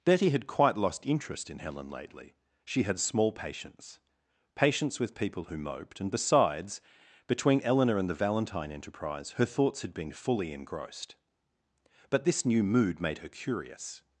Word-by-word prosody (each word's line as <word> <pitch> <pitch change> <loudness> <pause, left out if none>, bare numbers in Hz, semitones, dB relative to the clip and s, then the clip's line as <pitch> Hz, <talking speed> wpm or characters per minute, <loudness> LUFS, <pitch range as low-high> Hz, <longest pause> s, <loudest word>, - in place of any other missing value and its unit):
Betty 180 +1 +6
had 140 -4 -1
quite 140 -6 +4
lost 105 - -1
interest 145 +1 -2
in - - -12
Helen 70 -2 -10
lately; - - -14 0.3
she - - +1
had - - -1
small 110 0 +3
patience - - -11 0.6
patience 145 0 +2
with 120 -4 -2
people 95 -3 -4
who 80 -1 -9
moped, 75 +4 -9
and 95 - -2
besides, 95 0 +3 0.5
between 135 -1 +4
Eleanor 125 -4 +4
and 95 -1 -1
the 85 - -4
valentine 100 -7 -1
enterprise, 75 0 -9
her 120 - +3
thoughts 140 +2 0
had 90 - -8
been 80 -4 -8
fully 95 - -2
engrossed. 70 -1 -10 0.9
But 140 -1 +2
this 175 0 +3
new 115 -3 +4
mood 100 -5 +3
made 80 -3 -3
her - - -13
curious. - - -7
105 Hz, 160 wpm, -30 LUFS, 80-135 Hz, 0.9 s, Betty